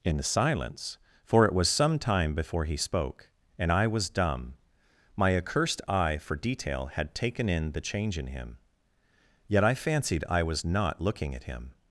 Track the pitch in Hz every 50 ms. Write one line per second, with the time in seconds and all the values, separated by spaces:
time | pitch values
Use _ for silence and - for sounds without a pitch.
0 | - - 80 71 69 - - 110 117 156 147 90 62 - 143 - - - - _
1 | _ _ _ _ _ - - 113 113 101 87 92 87 - - - 147 156 160 147
2 | - 113 101 92 82 78 76 - 82 - - 85 78 78 78 76 - - - 90
3 | 73 65 - - - _ _ _ _ _ _ - 90 85 85 95 107 113 107 113
4 | 98 90 - 98 90 80 69 64 62 62 64 - _ _ _ _ _ _ _ _
5 | _ _ - - 98 95 92 90 85 - - 147 165 165 - - - - 98 95
6 | 85 78 76 73 - - 80 76 - 117 131 - - 78 67 65 67 71 - -
7 | 78 76 _ - 120 120 120 - 123 104 87 80 78 78 71 78 - - - 101
8 | 104 110 85 82 67 64 67 64 62 57 57 - _ _ _ _ _ _ _ _
9 | _ _ _ _ _ _ _ _ _ - 101 98 101 110 131 - - 160 156 147
10 | - - 95 78 - - 87 87 82 82 80 73 - 82 87 101 104 78 - -
11 | 85 101 107 - 90 71 65 62 - - 64 60 60 65 - _ _ _